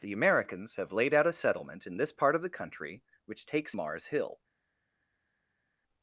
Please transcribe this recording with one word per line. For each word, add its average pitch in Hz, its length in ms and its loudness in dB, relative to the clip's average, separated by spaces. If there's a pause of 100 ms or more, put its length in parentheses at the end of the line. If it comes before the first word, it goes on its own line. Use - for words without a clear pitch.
The 104 120 -6
Americans 113 600 2
have 92 160 -4
laid 120 220 4
out 151 140 6
a 170 60 2
settlement 85 520 -2
in 90 120 -8
this 139 140 0
part 147 240 4
of 165 60 0
the 180 80 -6
country, 82 540 -10 (220)
which - 200 -10
takes 151 300 -2
Mars 82 340 -4
Hill. - 320 -2 (1600)